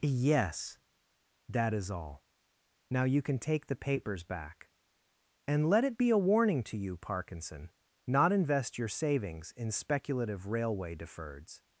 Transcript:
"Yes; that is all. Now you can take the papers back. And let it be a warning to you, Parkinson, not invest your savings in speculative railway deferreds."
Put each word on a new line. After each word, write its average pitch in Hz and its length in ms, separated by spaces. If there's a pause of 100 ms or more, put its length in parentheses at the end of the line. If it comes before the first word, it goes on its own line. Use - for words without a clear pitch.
"Yes; 131 760 (680)
that 117 260
is 101 180
all. 78 320 (680)
Now 127 140
you 131 180
can 135 180
take 156 280
the 135 80
papers 113 480
back. 80 460 (760)
And 147 220
let 214 140
it 262 140
be 247 120
a 226 80
warning 196 480
to - 120
you, 95 200
Parkinson, 82 760 (360)
not 139 240
invest 147 460
your 117 100
savings 104 640
in 113 200
speculative 117 760
railway 104 480
deferreds." 78 680 (200)